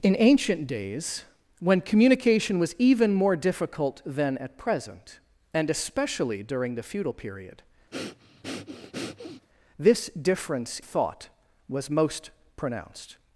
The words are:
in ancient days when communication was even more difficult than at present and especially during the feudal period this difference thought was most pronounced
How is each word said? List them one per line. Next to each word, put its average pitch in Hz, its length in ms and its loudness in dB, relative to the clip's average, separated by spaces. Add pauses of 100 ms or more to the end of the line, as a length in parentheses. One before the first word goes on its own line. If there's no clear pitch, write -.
in 196 140 6
ancient 220 480 6
days 113 600 -8 (340)
when 180 220 2
communication 226 760 4
was 170 220 0
even 233 340 4
more 190 220 2
difficult 160 680 -2
than 139 360 -2
at 127 180 -12
present 117 640 -6 (340)
and 156 160 0
especially 147 720 -4
during 123 320 -4
the 117 100 -8
feudal 185 300 -6
period 98 480 -14 (2250)
this 214 320 2
difference 151 720 -4
thought - 480 -4 (400)
was 135 200 -6
most 151 420 -2 (260)
pronounced - 600 -8 (200)